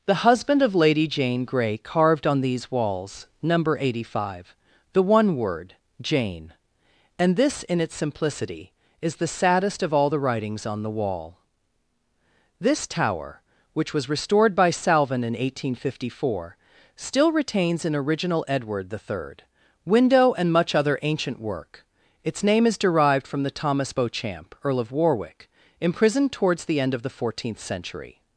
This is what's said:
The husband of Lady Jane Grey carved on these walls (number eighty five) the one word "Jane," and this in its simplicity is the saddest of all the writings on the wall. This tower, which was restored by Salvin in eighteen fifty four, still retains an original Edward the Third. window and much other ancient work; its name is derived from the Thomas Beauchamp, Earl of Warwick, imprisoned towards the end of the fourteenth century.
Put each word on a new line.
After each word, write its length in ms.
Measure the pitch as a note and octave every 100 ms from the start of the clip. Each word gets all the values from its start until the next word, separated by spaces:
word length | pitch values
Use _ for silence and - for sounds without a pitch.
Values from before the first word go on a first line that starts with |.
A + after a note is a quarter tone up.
| -
The 160 | F#3
husband 400 | A3+ A#3+ - C#4+
of 100 | C4+
Lady 340 | F#3+ D#3 D3+ D#3
Jane 380 | C#3+ B2+ B2
Grey 320 | B2 C3 A2+ G#2+
carved 480 | - E3 D#3+ D#3+
on 160 | D#3 C#3+
these 300 | C3 B2 -
walls 560 | B2+ A2 F#2 G2 - - _
(number 380 | D#3 E3+ D#3 D3
eighty 420 | C3+ A#2 A2+ A2+
five) 360 | G2+ F2+ F2+ _ _ _ _
the 100 | F#3+
one 340 | F#3 A3 G#3+ C#3
word 380 | G#2 E2 F#2 _ _ _
"Jane," 520 | - D3 A2 E2+ D#2+ _ _ _ _ _ _ -
and 160 | F3+
this 260 | F3+ C#4 -
in 160 | - F3
its 160 | E3
simplicity 800 | - D3+ - D#3 - A2+ D#2+ F2+ _ _ _
is 180 | E3 -
the 100 | E3
saddest 560 | - F#3 F3+ G3+ -
of 100 | F3
all 160 | D3+ C#3+
the 100 | D3+
writings 480 | C3+ A2+ G#2+ G#2+ A2+
on 180 | G#2
the 120 | G#2+ G#2+
wall. 400 | G2+ F2+ E2 F2+ _ _ _ _ _ _ _ _ _ _ _ _
This 280 | G#3 D4+ -
tower, 560 | F3 B2 F2 C#2+ - _ _ _
which 180 | D#3 D#3
was 160 | D3+ B2+
restored 480 | D3 - G#3 A3 F#3
by 140 | F3+
Salvin 520 | - - D#3+ C3+ B2+
in 140 | A#2 A2+
eighteen 380 | C3 - C#3
fifty 400 | B2 C#3 - A#2+
four, 420 | - C#3 G2 E2+ - _ _ _ -
still 340 | - B3+ D#4+
retains 540 | D#4 - G3+ E3+ E3+
an 100 | E3+
original 520 | D3 C3+ D#3 F3+ E3 -
Edward 400 | C#3 A2 G2+ F#2+
the 100 | G#2
Third. 440 | - G2+ C#2+ - _ _ _ _
window 480 | - A3+ B3+ C4 B3+
and 180 | - F3
much 240 | E3 E3+
other 240 | D#3+ D3 C#3
ancient 360 | D3+ D3+ - A#2+
work; 440 | A2 E2+ - - _ _ _ _
its 180 | D#3+ -
name 240 | G3+ G#3+ A#3
is 120 | G3+
derived 500 | G3 D#3+ D3 C#3 -
from 140 | C#3+
the 80 | C#3
Thomas 420 | - D3+ C#3 C3+
Beauchamp, 640 | - A#2+ - A2 E2+ D#2 -
Earl 140 | C#3+ B2+
of 140 | A2+
Warwick, 580 | C3+ E3 A#2+ E2 _ - _ _ _
imprisoned 520 | E3+ - A3 C4 C#4
towards 340 | - F#3+ F3 -
the 140 | D3+
end 140 | C3
of 80 | B2+
the 80 | B2+
fourteenth 500 | - A#2 - A#2+ G#2
century. 640 | - F#2+ F2 E2 B1 _ _